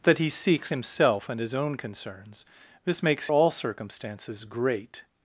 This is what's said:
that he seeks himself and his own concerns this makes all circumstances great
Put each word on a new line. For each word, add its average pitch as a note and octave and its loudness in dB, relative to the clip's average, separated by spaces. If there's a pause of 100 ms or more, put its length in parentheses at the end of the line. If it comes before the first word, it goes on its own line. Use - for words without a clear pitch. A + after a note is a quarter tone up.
that E3 6
he D#3+ 0
seeks - 2
himself B2+ 2
and A#2 -6
his A2+ -4
own C#3+ -2
concerns G#2 -12 (400)
this F3 -2
makes D#3 2
all D#3 6
circumstances G#2+ -8
great A#2 -4 (200)